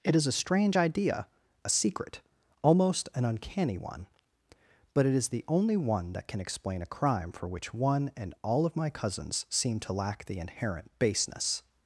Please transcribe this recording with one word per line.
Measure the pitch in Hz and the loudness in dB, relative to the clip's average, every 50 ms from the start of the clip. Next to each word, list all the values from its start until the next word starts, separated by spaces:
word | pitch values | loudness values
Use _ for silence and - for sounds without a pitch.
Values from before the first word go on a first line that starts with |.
| _ | _
It | 190 156 | 4 4
is | 165 147 | 4 4
a | 135 | 4
strange | 120 - - - 180 196 208 202 180 | 0 0 0 2 4 4 4 6 6
idea, | 190 170 165 156 196 202 156 - - 101 _ _ _ _ _ _ _ _ | 4 4 4 2 2 0 0 0 -2 -6 _ _ _ _ _ _ _ _
a | - | -2
secret, | - - - 104 92 - - - - - _ _ _ _ _ _ _ _ | 0 2 2 0 0 -2 -8 -8 -10 -20 _ _ _ _ _ _ _ _
almost | - 147 170 185 185 185 180 - - - - | 6 6 6 8 6 4 0 -2 -6 -6 -2
an | 127 123 | 0 0
uncanny, | 117 113 110 - - - 202 180 131 95 | 0 0 -2 -8 -8 -4 -2 -2 -2 -2
one; | 87 - - - - 95 _ _ _ _ _ _ _ _ _ - _ _ _ _ _ _ _ _ | -4 -6 -8 -10 -10 -14 _ _ _ _ _ _ _ _ _ -20 _ _ _ _ _ _ _ _
but | 143 135 | 4 4
it | 135 131 | 6 4
is | 131 120 - | 2 2 0
the | - 117 - | -4 -6 -2
only | - 160 175 208 226 214 | 0 2 2 2 2 2
one | 202 156 117 107 95 87 87 87 | 2 2 2 0 0 0 -4 -6
that | 95 - | -8 -8
can | - - 101 | -6 -6 -6
explain | 90 - - - - 98 92 90 | -6 -6 -10 -6 -4 -4 -4 -4
a | 85 | -6
crime | - - - 147 143 123 98 104 87 | -8 -4 0 0 2 2 0 -4 -8
for | - - - | -8 -8 -8
which | 90 90 87 - - - | -6 -6 -8 -8 -8 -4
one | 113 127 135 139 139 143 139 - | 0 0 2 2 0 -2 -4 -6
and | 127 104 90 - _ - | -8 -10 -10 -10 _ -4
all | 107 117 139 160 | 0 0 2 0
of | 165 - | 0 -2
my | 165 160 151 | -2 -4 -4
cousins | - - - 104 95 - 76 - - - - _ | -4 -2 -4 -4 -4 -4 -8 -6 -6 -6 -6 _
seem | - - - 123 113 107 | -4 -2 0 0 -2 -2
to | - - | -4 -4
lack | 95 95 98 101 104 - - | -2 -2 -2 -2 -4 -6 -8
the | - 104 90 | -8 -8 -8
inherent | 85 90 - - 120 107 87 80 - - _ _ | -8 -10 -6 -4 -4 -4 -4 -4 -10 -14 _ _
baseness. | 123 110 101 - - - - - - - - - _ _ _ _ _ | 0 2 2 0 -4 -4 -6 -6 -4 -4 -4 -6 _ _ _ _ _